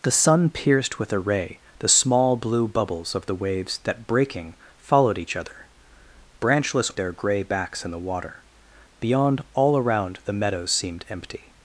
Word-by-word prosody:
The 130 - +1
sun 160 +5 +6
pierced 135 -4 +1
with 110 -1 -5
a 100 - 0
ray 95 -2 -3 0.2
the - - -5
small 125 0 +6
blue 115 0 -1
bubbles 105 -7 -3
of 95 - -6
the 95 - -3
waves 95 0 -4
that, 115 -2 -5
breaking, 115 -10 -1 0.2
followed 140 -9 +3
each 85 - -6
other; - - -11 0.7
branchless 140 -4 +1
their 90 -2 -4
grey 100 +2 -2
backs 95 -2 -5
in 85 - -7
the 85 - -9
water; 90 -2 -8 0.6
beyond, 135 +4 +1
all 140 +2 +3
around, 105 -7 -1
the 100 - -5
meadows 100 -4 -2
seemed 85 -3 -1
empty. - - -13
105 Hz, 165 wpm, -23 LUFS, 95-130 Hz, 0.7 s, sun